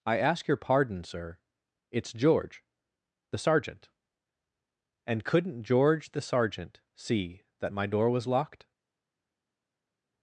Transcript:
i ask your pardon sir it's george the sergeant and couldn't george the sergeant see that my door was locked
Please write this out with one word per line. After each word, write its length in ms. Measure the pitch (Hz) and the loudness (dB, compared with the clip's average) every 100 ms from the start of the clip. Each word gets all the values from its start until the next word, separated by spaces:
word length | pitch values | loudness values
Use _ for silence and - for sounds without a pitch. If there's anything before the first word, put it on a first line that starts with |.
i 140 | - 117 | 0 2
ask 300 | 131 170 - | 2 0 -2
your 100 | 139 | -2
pardon 460 | - 131 131 92 | 2 2 2 -4
sir 340 | 85 87 85 85 _ _ _ _ _ | -8 -10 -10 -14 _ _ _ _ _
it's 200 | 120 - | -6 -4
george 520 | 110 143 123 82 - _ _ _ _ _ _ _ | 0 2 2 -2 -16 _ _ _ _ _ _ _
the 80 | - | -2
sergeant 520 | - 156 - 95 - _ _ _ _ _ _ _ _ _ _ _ | 2 2 0 -16 -20 _ _ _ _ _ _ _ _ _ _ _
and 180 | - 110 | -4 -4
couldn't 380 | - - 180 120 | 2 0 0 -10
george 500 | 110 123 143 160 - | 2 4 6 2 -2
the 100 | 151 | -10
sergeant 600 | - 127 110 - 87 - _ | -2 0 0 -2 -12 -14 _
see 480 | - - 113 87 92 _ _ | -18 -2 -2 -2 -10 _ _
that 140 | 95 | -6
my 140 | 101 101 | -4 -2
door 240 | 104 117 | 0 2
was 160 | 123 123 | 0 0
locked 400 | 127 156 - - _ _ _ _ _ _ _ _ _ _ _ _ _ _ _ | -2 -2 -12 -20 _ _ _ _ _ _ _ _ _ _ _ _ _ _ _